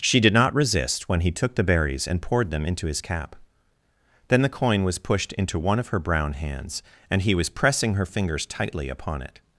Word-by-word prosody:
She 130 - +6
did 110 -3 +7
not 120 +3 +5
resist 145 -5 +1
when 90 -2 +1
he 90 0 +1
took 125 +9 -2
the - - +2
berries 75 -7 +1
and 90 +1 -2
poured 120 +4 0
them 75 0 -3
into 90 0 -3
his 75 - -2
cap. - - -7 0.9
Then 125 0 +6
the 140 - +3
coin 120 -7 +1
was 90 -1 0
pushed 95 0 -1
into 95 -4 -2
one 100 +7 +1
of 125 -1 -3
her 110 -4 -1
brown 80 -4 -1
hands 70 -1 -7 0.3
and 95 - +2
he 105 0 +3
was 85 -1 0
pressing 125 +1 +2
her 95 -1 0
fingers 90 -6 -3
tightly 70 - -5
upon 70 +3 -7
it. - - -16
95 Hz, 220 wpm, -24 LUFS, 80-115 Hz, 0.9 s, did